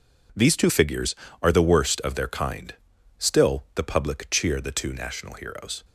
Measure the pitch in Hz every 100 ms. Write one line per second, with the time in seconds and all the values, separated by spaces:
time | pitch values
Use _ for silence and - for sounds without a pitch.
0 | _ _ _ - 135 - 185 - 78 62
1 | 64 - - - 85 85 82 82 73 -
2 | 76 67 65 - 69 50 - - _ _
3 | _ _ - 156 107 69 - - 73 80
4 | 71 69 - - 85 69 67 - 65 64
5 | 62 - - - - - - - _